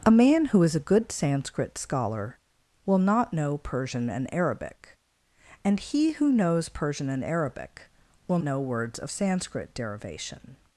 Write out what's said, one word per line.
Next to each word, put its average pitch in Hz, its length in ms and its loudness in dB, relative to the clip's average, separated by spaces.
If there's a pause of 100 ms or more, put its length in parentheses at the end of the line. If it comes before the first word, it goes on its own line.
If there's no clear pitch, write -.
A 220 60 6
man 269 360 8
who 208 180 4
is 165 120 2
a 160 40 2
good 214 320 2
Sanskrit - 640 -4
scholar 113 600 -4 (500)
will 190 100 4
not 208 360 2
know 147 240 -2
Persian 127 520 -4
and 120 240 -4
Arabic, - 640 -4 (680)
and 202 160 0
he 311 340 0
who 294 180 0
knows 170 380 2
Persian 147 380 -4
and 135 160 -4
Arabic 151 600 -6 (440)
will 175 160 0
know 139 160 -2
words 117 400 -4
of - 140 -10
Sanskrit 185 640 -4
derivation. 107 840 -10 (180)